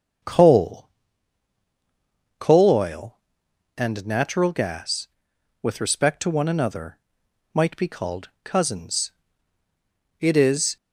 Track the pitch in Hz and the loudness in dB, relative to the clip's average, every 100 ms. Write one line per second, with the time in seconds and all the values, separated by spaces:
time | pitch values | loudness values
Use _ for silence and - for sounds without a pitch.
0 | _ _ - - 175 117 80 - _ _ | _ _ -2 6 8 8 2 -12 _ _
1 | _ _ _ _ _ _ _ _ _ _ | _ _ _ _ _ _ _ _ _ _
2 | _ _ _ _ - 160 196 120 87 80 | _ _ _ _ 4 6 6 4 0 -8
3 | 110 _ _ _ _ _ _ - 117 104 | -16 _ _ _ _ _ _ -6 -6 -6
4 | 98 110 139 175 180 170 98 82 - - | -6 -4 -2 -2 -2 -2 -6 -6 -10 -10
5 | - _ _ _ _ _ 117 - 110 - | -10 _ _ _ _ _ -8 -6 -6 0
6 | 147 151 185 151 156 170 117 82 80 _ | -2 -2 -6 -4 -2 -2 -4 -6 -14 _
7 | _ _ _ _ _ 156 165 - 180 - | _ _ _ _ _ -2 -2 -4 -8 -6
8 | 90 90 - _ - 190 160 92 87 - | -8 -8 -12 _ -4 -2 -2 -8 -8 -8
9 | - _ _ _ _ _ _ _ _ _ | -8 _ _ _ _ _ _ _ _ _
10 | _ _ 160 151 135 139 - - _ | _ _ 0 2 2 0 -4 -8 _